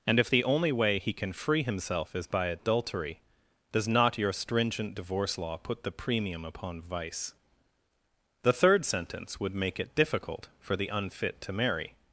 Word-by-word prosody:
And 110 +2 +6
if 120 - +5
the 125 -1 +6
only 150 +5 +3
way 110 -6 +3
he 110 +3 -2
can 95 -2 -5
free 155 +7 +1
himself 100 -8 -3
is - - -4
by 90 -1 0
adultery, 110 +7 -1 0.5
does 110 0 +1
not 120 +1 +5
your 100 -3 +1
stringent 115 +2 -1
divorce 95 +2 -2
law 80 -2 -5
put - - -7
the - - -3
premium 100 -9 -2
upon 85 +1 -9
vice? 85 -1 -6 1.1
The 125 - +7
third 185 +5 +7
sentence 85 -2 -3
would 100 -1 -3
make 95 -1 -2
it - - -5
difficult 155 0 +1
for - - -2
the 100 - -1
unfit 100 -3 -4
to - - -7
marry. - - 0
105 Hz, 175 wpm, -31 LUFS, 95-120 Hz, 1.1 s, The